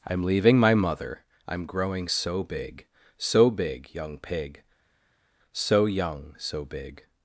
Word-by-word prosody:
"I'm 90 0 -3
leaving 100 +7 +5
my 110 -2 +7
Mother, 90 -8 -1 0.2
I'm 90 -1 -7
growing 95 -1 -4
so 85 +2 -1
big!" - - -10 0.3
So 115 +3 +5
big, 70 - -6
young 75 -2 -9
pig, 70 0 -8 0.9
So 105 0 +3
young, 80 -7 -4
so 75 -1 -6
big! - - -13
90 Hz, 135 wpm, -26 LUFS, 80-105 Hz, 0.9 s, my